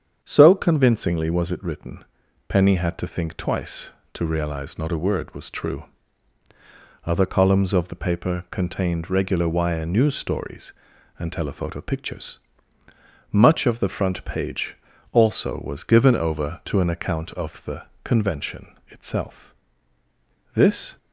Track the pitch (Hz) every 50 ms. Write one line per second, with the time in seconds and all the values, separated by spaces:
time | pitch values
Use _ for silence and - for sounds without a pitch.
0 | _ _ _ _ _ - - - 143 156 196 190 - 170 165 143 135 123 117 -
1 | - 90 87 82 80 82 85 87 85 85 87 - - 87 76 - - - 78 80
2 | - _ _ _ _ _ _ _ _ _ - 101 95 98 98 85 90 85 - -
3 | - 85 - - 85 82 - - - - 120 80 - - - - - - _ _
4 | _ _ _ - 85 80 80 78 76 76 73 69 69 69 - - 82 80 82 80
5 | 80 98 104 82 67 - - 73 - - - - - 87 76 71 - _ _ _
6 | _ _ _ _ _ _ _ _ _ _ - _ - - - - - _ _ _
7 | - 85 85 90 95 - - 98 95 95 98 98 98 90 98 92 85 - 87 -
8 | - 95 87 85 - 95 90 87 - _ - - 90 87 - - 92 87 85 82
9 | 80 - 92 95 98 92 95 85 85 82 82 87 85 87 85 80 80 80 87 107
10 | 139 151 - - - - 80 55 - - - - - - - _ _ _ _ _
11 | _ _ _ - 82 82 - 85 80 71 71 - 76 76 - 76 - - 139 131
12 | - - - 80 - - - _ _ _ _ _ _ _ _ _ _ - _ _
13 | _ _ _ _ _ _ - 104 110 143 160 - - 127 113 - - 92 - -
14 | 98 95 92 - - - - 85 73 76 69 - - - - _ _ _ _ _
15 | _ _ - 120 113 107 101 - - 67 60 73 71 71 71 69 - - 113 117
16 | 123 135 120 - 82 82 78 76 76 73 80 - _ - - 98 90 87 82 -
17 | - - 85 80 82 - - - 80 76 - - - - 71 - - _ _ _
18 | _ - 127 113 101 101 80 73 - - - - - - - _ _ _ - -
19 | - - - 101 73 - - - - - _ _ _ _ _ _ _ _ _ _
20 | _ _ _ _ _ _ _ _ _ _ _ 110 127 208 - - - - - _
21 | _ _